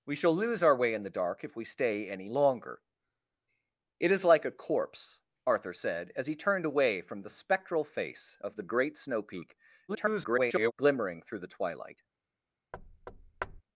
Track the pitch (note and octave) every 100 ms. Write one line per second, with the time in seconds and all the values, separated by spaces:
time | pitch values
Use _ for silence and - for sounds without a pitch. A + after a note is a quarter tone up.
0 | - D3 F3 D#3+ A#3 A3 D#3+ B2+ A#2+ A2
1 | G2 F#2+ F2+ E2+ - A#2 A2 - B2 G#2
2 | G2 G2 G2 B2+ C#3+ B2 - B1 _ _
3 | _ _ _ _ _ _ _ _ _ _
4 | E3+ F#3+ F3 D#3+ C3+ - - - D2 -
5 | - - _ _ - A2 F#2+ F2 A2+ E2+
6 | F2+ - C3 D3+ G3+ G3 D#3+ C#3 C3 F#2+
7 | - G#2 F#2+ - - F#3+ - E3 D3 -
8 | E2 - - - G2+ G#2+ F2 A#2 C#3+ D3+
9 | - A2+ G2+ F#2 D#2 _ _ _ - G#3
10 | G#3+ G#3+ G#2+ B2 B2 - A3 - C#3+ C#3
11 | G2 E2+ - G#2 F2+ - F#2 D2 - -
12 | _ _ _ _ _ _ _ - - -
13 | - - - _ - - _